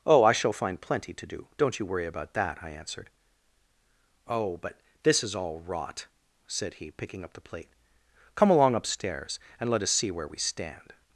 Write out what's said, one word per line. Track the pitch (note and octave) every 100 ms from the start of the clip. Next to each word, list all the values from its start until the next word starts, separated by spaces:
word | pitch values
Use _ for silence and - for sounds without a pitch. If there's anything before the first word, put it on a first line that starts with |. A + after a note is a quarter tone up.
"Oh, | - D3+
I | A2
shall | A#2+ A#2+
find | - G#2 F2+
plenty | - C3 -
to | E2
do. | E2+ D#2+ - -
Don't | C#3+ A2
you |
worry | F#2+ F#2
about | E2+ E2 D2+
that," | A2 F#2 D2
I | D#2+
answered. | D2+ - - - _ _ _ _ _ _ _ _ _ _ _ -
"Oh, | A#2 G#2 E2+
but | F2 - _ _
this | D#3 D3
is | A2
all | G2 F2+ D#2+
rot," | E2+ F2 C#2+ - - _ _ _ _
said | - F#2+
he, | - D#2+
picking | - G#2+ G2
up | E2+
the | -
plate. | - E2+ - _ _ _ _ _ _
"Come | - G#3
along | E3 C3+
upstairs | A2+ - - G2 C#2+ - - - -
and | A#2+
let | A2+
us | F#2
see | - G#2+
where | E2+ D2
we | -
stand." | - - E2+ C#2 - - _